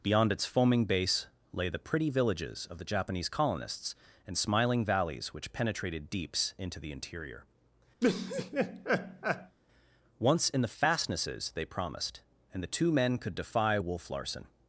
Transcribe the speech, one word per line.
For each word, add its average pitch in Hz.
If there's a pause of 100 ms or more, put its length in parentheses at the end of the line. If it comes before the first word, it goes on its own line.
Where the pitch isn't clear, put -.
Beyond 104
its 98
foaming 123
base 92 (260)
lay 90
the 80
pretty 156
villages 92
of 87
the -
Japanese 92
colonists - (320)
and 90
smiling 120
valleys 90
which -
penetrated 90
deeps -
into 90
the 76
interior. 69 (2750)
Once 143
in 131
the 117
fastnesses 92
they 80
promised, - (320)
and 92
the 87
two 170
men 127
could 98
defy 107
Wolf 87
Larsen. - (220)